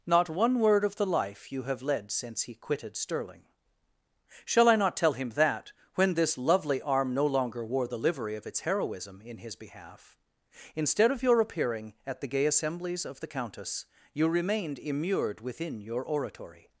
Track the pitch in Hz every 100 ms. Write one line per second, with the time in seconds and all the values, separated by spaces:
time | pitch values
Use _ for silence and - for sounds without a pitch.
0 | - 170 170 160 240 254 220 208 202 -
1 | 196 165 101 101 - 135 123 123 135 131
2 | 101 - 120 113 - 113 - 143 110 -
3 | - 160 95 90 _ _ _ _ _ _
4 | _ _ _ - - 226 233 220 196 -
5 | 165 120 127 117 151 110 - _ _ -
6 | 190 170 160 - 131 180 151 135 147 135
7 | 131 127 147 135 123 113 113 131 123 117
8 | 143 151 110 107 107 - 156 202 147 95
9 | 98 95 113 113 113 - 107 104 85 92
10 | - _ _ _ _ - - - 151 -
11 | 226 262 254 240 220 170 127 110 110 -
12 | - 131 131 135 147 151 156 170 175 175
13 | - 139 - 139 117 107 98 - - _
14 | _ 143 160 175 180 214 165 143 147 143
15 | 175 185 113 101 117 - 165 113 104 117
16 | - 147 117 - 92 85 _ _